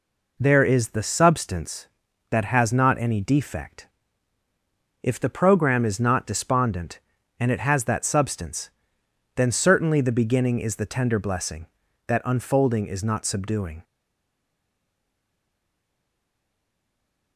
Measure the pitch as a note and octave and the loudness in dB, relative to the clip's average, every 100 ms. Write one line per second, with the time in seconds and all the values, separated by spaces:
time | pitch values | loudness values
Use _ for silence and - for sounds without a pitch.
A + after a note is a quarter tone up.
0 | _ _ _ _ C3 C#3+ A#2 B2+ A2+ G#2+ | _ _ _ _ 4 4 6 2 0 -6
1 | - - E3+ D#3+ - F2 C#2+ - - _ | -6 4 4 4 -4 -6 -6 -12 -18 _
2 | _ _ _ A2+ G2+ B2+ A#2 B2 C3 - | _ _ _ -2 2 2 2 2 2 2
3 | A#2+ A2 G2 C#3+ - D#2+ C#2 - - _ | -2 -2 0 0 0 -10 -10 -18 -20 _
4 | _ _ _ _ _ _ _ _ _ _ | _ _ _ _ _ _ _ _ _ _
5 | B2+ - C3 - F3+ G3 D3 B2 A2+ G2 | -4 -2 -4 2 4 4 4 2 0 0
6 | A#2+ B2+ - G#2 - B2+ B2 F2+ E2 - | 0 0 -2 -8 -2 0 0 -2 -8 -14
7 | _ _ _ _ A#2+ G#2 A2 D3 A#2+ G#2 | _ _ _ _ -2 0 0 0 0 -2
8 | - D3+ C#3+ - E2 - - _ _ _ | 0 0 0 -6 -10 -10 -14 _ _ _
9 | _ _ _ - B2+ G#2+ F3 F#3+ D#3+ D#3 | _ _ _ -2 0 2 4 4 2 0
10 | B2+ A#2 A2 B2+ B2+ A#2+ A2 - G#2 C3 | 0 0 0 0 0 -2 -4 -6 -6 -2
11 | B2 A2 G2 F2+ - D#2+ D#2+ _ _ _ | 0 0 -2 -6 -6 -10 -16 _ _ _
12 | - A#2 B2 B2+ - C#3 C3+ A2+ G#2 G2 | -4 -4 -2 -4 0 2 2 0 -4 -4
13 | A2 A2 - G2+ F#2+ G#2+ F2+ D#2+ - _ | -4 -4 -4 -6 -4 -4 -4 -10 -18 _
14 | _ _ _ _ _ _ _ _ _ _ | _ _ _ _ _ _ _ _ _ _
15 | _ _ _ _ _ _ _ _ _ _ | _ _ _ _ _ _ _ _ _ _
16 | _ _ _ _ _ _ _ _ _ _ | _ _ _ _ _ _ _ _ _ _
17 | _ _ _ | _ _ _